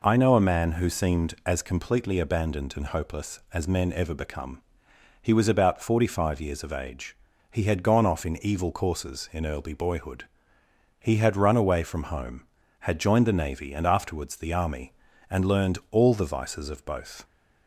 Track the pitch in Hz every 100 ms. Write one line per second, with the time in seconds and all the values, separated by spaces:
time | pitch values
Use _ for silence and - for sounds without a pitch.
0 | 101 120 131 120 98 85 82 82 87 -
1 | 92 87 82 - - 90 - 90 - 123
2 | 98 92 80 85 80 71 69 71 73 80
3 | 73 73 - - _ 90 76 92 90 90
4 | 85 71 73 - 65 64 _ _ _ _
5 | _ _ - 113 110 101 92 - - 117
6 | 117 - 80 73 73 71 73 71 65 65
7 | - _ _ _ _ 120 101 98 101 113
8 | 107 82 87 82 104 98 90 - 92 82
9 | 71 65 - 82 80 73 76 73 87 85
10 | 76 62 - _ _ _ _ _ _ _
11 | - 110 113 98 101 120 98 87 82 85
12 | 73 76 62 62 _ _ _ _ - 80
13 | 104 113 113 95 71 67 71 71 85 98
14 | - 78 69 - 82 87 85 65 64 _
15 | _ _ _ 95 95 98 95 87 _ 110
16 | 123 107 78 67 64 - 73 76 - 67
17 | - - - _ _ _